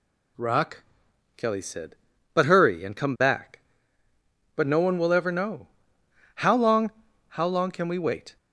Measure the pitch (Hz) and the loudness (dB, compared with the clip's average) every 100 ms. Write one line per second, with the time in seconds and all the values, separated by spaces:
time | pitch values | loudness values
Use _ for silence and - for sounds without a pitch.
0 | _ _ _ - 117 123 160 - _ _ | _ _ _ -10 -2 -2 -2 -10 _ _
1 | _ _ _ - 117 98 - 87 80 - | _ _ _ -8 -6 -6 -8 -12 -14 -18
2 | _ _ _ - 143 190 143 82 95 104 | _ _ _ 0 4 6 4 2 -10 -6
3 | 139 123 135 123 - - _ _ _ _ | -6 0 0 0 -8 -20 _ _ _ _
4 | _ _ _ _ _ - 143 151 185 180 | _ _ _ _ _ -4 0 2 2 0
5 | 170 175 175 175 208 156 113 _ _ _ | 2 2 0 -4 -6 -10 -18 _ _ _
6 | _ _ _ - 175 247 226 220 220 - | _ _ _ -2 2 4 4 2 0 -8
7 | _ _ _ - 175 185 185 - 170 180 | _ _ _ -4 -2 -2 -4 -4 -6 -2
8 | 156 87 - _ _ | -4 -4 -10 _ _